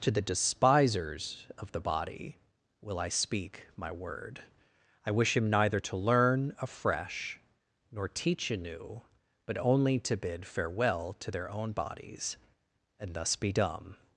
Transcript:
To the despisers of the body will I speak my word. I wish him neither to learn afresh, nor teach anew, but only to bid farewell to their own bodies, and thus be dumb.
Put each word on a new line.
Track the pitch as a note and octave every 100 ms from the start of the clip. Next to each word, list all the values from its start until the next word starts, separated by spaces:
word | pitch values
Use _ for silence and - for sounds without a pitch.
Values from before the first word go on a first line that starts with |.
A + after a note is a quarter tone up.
To | -
the | G#2
despisers | F#2+ F2+ - - B2+ D3 C#3 G#2 D#2 D2+ - - - -
of | F#2+
the | E2+
body | E2 D#2+ E2+ - - - _ _ _ _
will | G#2+ F2+
I | F2
speak | - - G#2+ F2+ - - -
my | E2
word. | F2 F2+ - A2+ B2+ - _ _ _ _ _
I | -
wish | G#2+ A#2 B2
him | A2
neither | G#2 G#2+ G2+
to | -
learn | F#2 G2+ B2 B2 C3 C#3 -
afresh, | C3+ - G#2+ D#2+ F2 - - - _ _ _ _ _
nor | G#2+ F#2+
teach | - E3+ F3 -
anew, | G#2+ E2+ D#2+ - A2+ _ _ _ _ -
but | G#2
only | B2 C3+ C3+ C3
to | - G#2+
bid | F2+ E2+ F#2+
farewell | - E2 F#2+ A#2+ F2 E2+ F2+
to | -
their | F2 F2+
own | G#2 A2
bodies, | G#2 D#2 - - - - - _ _ _ _ _ _
and | G2
thus | E2 E2 -
be | G#2
dumb. | G2+ F#2+ D#2 F2+ - _